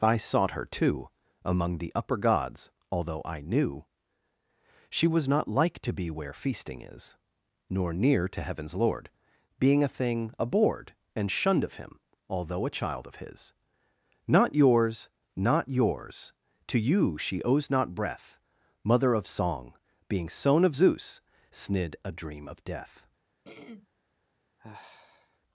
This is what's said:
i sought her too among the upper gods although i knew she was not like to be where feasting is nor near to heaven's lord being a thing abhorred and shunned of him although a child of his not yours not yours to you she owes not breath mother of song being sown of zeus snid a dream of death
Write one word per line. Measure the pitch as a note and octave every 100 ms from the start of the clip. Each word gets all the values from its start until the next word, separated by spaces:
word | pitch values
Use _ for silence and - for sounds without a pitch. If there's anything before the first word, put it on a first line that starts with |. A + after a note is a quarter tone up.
i | A2 A2+
sought | - B2+ F#2+
her | -
too | A#1 - D#3 C#2+ B1 _ _ _
among | F2 F2+ E2+ E2+
the | E2
upper | - - A2+
gods | A2+ F#2 C2 A1+ - _ _
although | F2+ E2 D#2
i | - D#2+
knew | D2 B2 A#2 C#2 - _ _ _ _ _ _ _ _ _ _
she | - E3+
was | D#3+ C3+
not | D3 -
like | A2 E3+ -
to | -
be | F2+ F2
where | D#2 C#2+
feasting | - C#3 - - B1+
is | G1+ - - - _ _ _ _ _
nor | F#2+ F2
near | E2+ B2+ A2+ F2
to | -
heaven's | E2 D#2+ D2+
lord | F2+ A2+ A#1+ - _ _ _ _ _
being | C3+ C#3+
a | C#3+
thing | - B2 A#2 A2+ -
abhorred | B2 F#3 F#3 B1+ - _ _
and | - G2+
shunned | - - F#3
of | F2+
him | - - - _ _ _
although | F#2+ E2 F2+
a | B2+
child | - F2+ C2 -
of | -
his | - - - _ _ _ _ _ _ _ -
not | D#3+ A#3
yours | D3 C#3 A#2 A2+ A2+ - _ _
not | - G2+ D#3 -
yours | B2+ G#2+ C2+ A1 - - _ _ _ -
to | A#2
you | A2 G3+ B2 D2
she | - F#2
owes | A2 C#3+ -
not | C3+ B2
breath | F2+ G2 - - _ _ _ _ _
mother | G#2 A#2+ C3
of | A2+ G2
song | - F2+ C#2+ B1 - _ _ _
being | G2 E2
sown | - C#3 D3+
of | F3+
zeus | C3+ F3 E2+ - - _ _ _
snid | - - G2 E2+ -
a | G2
dream | D#2+ D#2+ D2+ D2
of | C#2+
death | - D#2 - - _ _ _ _ - - - G#3+ _ _ _ _ _ _ _ _ A2 G#2 - - _ _ _ _ _